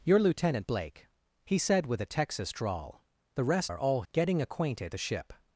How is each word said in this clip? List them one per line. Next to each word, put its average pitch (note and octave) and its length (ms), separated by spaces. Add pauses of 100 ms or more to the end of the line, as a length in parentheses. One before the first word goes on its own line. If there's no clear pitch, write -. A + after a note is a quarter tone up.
"You're F#3+ 160
Lieutenant E3 460
Blake?" F2+ 400 (400)
he G3 140
said F#3+ 260
with A#2+ 160
a G2+ 60
Texas - 440
drawl. F2+ 540 (300)
"The C#3 80
rest E3 280
are F2 120
all C3+ 320
getting E3+ 300
acquainted B2+ 520
the F#2+ 60
ship. - 360 (220)